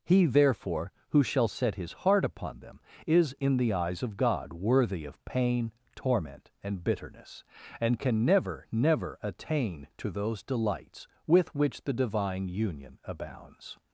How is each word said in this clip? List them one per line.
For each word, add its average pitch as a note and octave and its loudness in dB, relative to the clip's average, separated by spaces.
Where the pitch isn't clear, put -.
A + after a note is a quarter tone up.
He, F#3 6
therefore, A2+ 2
who D3 6
shall B2 2
set A2 -2
his F2 -6
heart G3 2
upon D#2+ -8
them - -18
is, D#3 2
in C#3 2
the A#2+ 2
eyes F2+ -2
of G#2+ -6
God, E2 0
worthy F#2+ 2
of - -12
pain, B2 -2
torment, G2 -4
and G2 -4
bitterness, - -6
and A#2 0
can A2+ 0
never A#2 0
never A2+ 0
attain G2+ -4
to G#2+ -4
those G2+ -4
delights A2 -4
with E3+ 4
which C#3+ 0
the C#3 -2
Divine G2 -2
union F2 -4
abounds. D#2+ -12